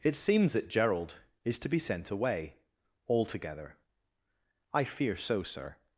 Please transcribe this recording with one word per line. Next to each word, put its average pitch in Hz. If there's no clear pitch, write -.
"It 151
seems 208
that -
Gerald 101
is 120
to 139
be 165
sent 92
away 98
altogether." 82
"I 143
fear 117
so, 98
sir." -